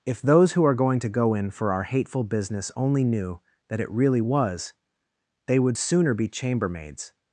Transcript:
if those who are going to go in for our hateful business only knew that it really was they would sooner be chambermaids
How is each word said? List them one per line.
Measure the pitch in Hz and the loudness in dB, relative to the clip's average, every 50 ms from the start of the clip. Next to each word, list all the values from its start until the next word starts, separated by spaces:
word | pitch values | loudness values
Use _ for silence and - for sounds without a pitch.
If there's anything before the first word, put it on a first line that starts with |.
| _ | _
if | 131 120 - | -6 -6 -2
those | - 135 151 170 185 175 - | 2 6 6 6 6 6 4
who | 180 160 | 2 2
are | 143 131 | 2 4
going | 123 131 131 127 123 | 2 2 2 2 0
to | 123 113 | -2 -2
go | 104 117 117 113 110 | 0 2 2 2 2
in | 104 101 98 | 0 -2 -4
for | - - 110 104 | -4 -4 -2 -2
our | 92 95 95 | -2 -2 -4
hateful | - 127 135 117 - - 131 117 | -2 -2 -2 -2 -2 -4 -4 -4
business | 101 110 107 98 95 107 101 92 - - | -2 -2 -4 -2 -4 -6 -8 -8 -8 -6
only | 120 131 135 143 139 131 | -2 0 0 2 2 0
knew | 120 117 107 92 90 87 - _ _ _ _ _ _ | 0 0 -2 -4 -6 -8 -12 _ _ _ _ _ _
that | 113 107 | -6 -6
it | 104 - | -6 -4
really | 98 113 135 139 127 120 | 0 2 2 2 2 2
was | 110 113 135 143 127 101 90 87 - - _ _ _ _ _ _ _ _ _ _ _ _ _ _ _ | 0 0 0 0 0 -2 -4 -8 -12 -16 _ _ _ _ _ _ _ _ _ _ _ _ _ _ _
they | - 127 131 | 0 2 2
would | 127 127 120 | 2 2 0
sooner | - - - 175 180 175 147 117 | -2 -2 0 2 2 2 2 0
be | 104 113 104 | -2 -4 -6
chambermaids | - - 127 127 127 117 101 92 87 82 78 73 71 - - - _ _ _ _ | -6 -8 -6 -4 -2 -2 -2 -4 -6 -8 -12 -14 -14 -16 -18 -18 _ _ _ _